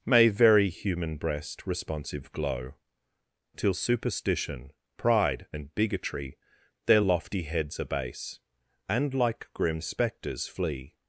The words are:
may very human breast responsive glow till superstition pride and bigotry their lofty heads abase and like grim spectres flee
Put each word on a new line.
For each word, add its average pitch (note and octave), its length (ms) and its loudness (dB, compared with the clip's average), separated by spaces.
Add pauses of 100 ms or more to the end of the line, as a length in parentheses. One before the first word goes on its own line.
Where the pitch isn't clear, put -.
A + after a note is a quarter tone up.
may A#2 260 6
very G#2 400 6
human E2+ 480 -2
breast D2+ 500 -4
responsive D2+ 640 -6
glow C2 420 -4 (840)
till G2+ 160 2
superstition F2 960 -2 (240)
pride G2 600 2
and D2 200 -8
bigotry E2 640 -4 (480)
their G#2+ 160 6
lofty F2+ 440 0
heads D2+ 360 -4
abase C#2 640 -6 (480)
and B2+ 260 -2
like A#2+ 380 -2
grim E2 280 0
spectres - 680 -4
flee C#2+ 480 -4 (120)